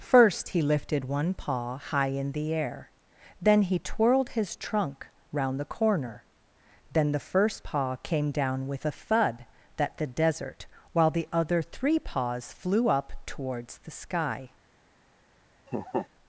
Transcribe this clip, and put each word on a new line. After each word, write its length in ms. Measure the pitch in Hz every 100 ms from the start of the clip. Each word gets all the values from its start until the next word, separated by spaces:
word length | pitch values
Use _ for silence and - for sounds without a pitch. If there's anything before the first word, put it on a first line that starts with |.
First 480 | - 254 220 - -
he 120 | 175
lifted 440 | 147 151 - 147
one 280 | 131 143 160
paw 440 | 185 - 127 120
high 320 | 131 - 143 139
in 240 | 139 139
the 200 | 143 156
air, 380 | 160 135 135 - _ _ _ - -
then 220 | 180 208
he 140 | 185 180
twirled 520 | - - 226 262 254
his 260 | 233 208
trunk 500 | - - 214 160 139 - _ _
round 280 | 147 135 135
the 60 |
corner, 580 | 143 - 220 185 127 107 _ _ _ _ _ - -
then 180 | 160 147
the 80 | 143
first 460 | - 185 214 -
paw 340 | - 147 131 131
came 340 | - 156 147
down 380 | 139 135 131 135
with 160 | 139
a 80 | 156
thud 540 | - - 220 170 117 - _ _ -
that 180 | 143 -
the 100 | 143
desert, 600 | 123 160 151 135 - - - -
while 180 | 165 160
the 160 | 165 160
other 300 | 170 160 175
three 360 | 156 - 277 320
paws 540 | - 139 123 123 -
flew 360 | - 180 202 240
up 260 | 139 - -
towards 540 | - - 131 120 120 -
the 120 | -
sky. 600 | - - 175 147 113 127 _ _ _ _ _ _ _ _ _ _ _ - 110 - 127 - _